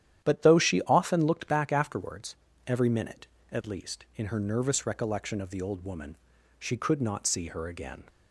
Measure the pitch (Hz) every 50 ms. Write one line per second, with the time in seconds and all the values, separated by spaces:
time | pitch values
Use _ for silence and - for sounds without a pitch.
0 | _ _ _ _ _ 151 143 - - 156 165 170 - - - 180 - - 131 170
1 | 180 - 185 170 156 151 165 - - - 147 151 147 - 147 143 147 - - 104
2 | - - - - - - - _ _ _ _ _ _ - 127 120 127 120 117 113
3 | 98 - - - - _ _ _ _ _ - 120 - 107 101 82 - - - -
4 | - _ _ - 110 101 113 107 101 101 107 120 127 139 131 - - 113 104 -
5 | 123 110 104 101 - - 113 101 95 92 98 95 90 98 104 92 90 95 92 80
6 | 73 76 82 _ _ _ _ _ _ _ _ _ - - 127 113 - - 156 143
7 | 127 107 101 107 - - - 98 85 80 - 82 82 85 85 85 71 65 67 -
8 | - - _ _ _ _